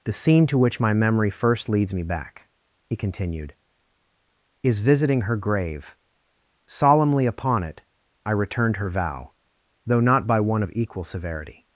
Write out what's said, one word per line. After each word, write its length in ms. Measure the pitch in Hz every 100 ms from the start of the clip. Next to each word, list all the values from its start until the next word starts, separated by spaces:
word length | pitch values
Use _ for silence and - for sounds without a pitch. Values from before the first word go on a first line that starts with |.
"The 100 | -
scene 340 | - - 160 160
to 100 | 135
which 220 | 123 -
my 140 | 117
memory 360 | 107 110 110 104
first 400 | - 120 117 -
leads 240 | 104 98
me 120 | 95
back," 440 | 85 85 69 - _ _ _ _ _
he 60 |
continued, 580 | 110 101 - 90 82 73 _ _ _ _ _ _ _ _ _ _ _
"is 160 | 131 104
visiting 440 | 110 143 147 131
her 120 | 104
grave; 640 | 113 104 104 87 76 - _ _ _ _ _ _ _
solemnly 640 | - - 143 151 151 139 127
upon 380 | - 131 117
it 160 | 82 - _ _ _ _
I 60 | 107
returned 460 | 104 101 - 113 98
her 120 | 98
vow, 420 | 92 82 67 62 _ _ _ _ _
though 140 | 113 120
not 260 | 120 131
by 140 | 104 113
one 240 | 107 110
of 100 | 98
equal 300 | 113 113 95
severity. 600 | 87 92 85 78 76 - _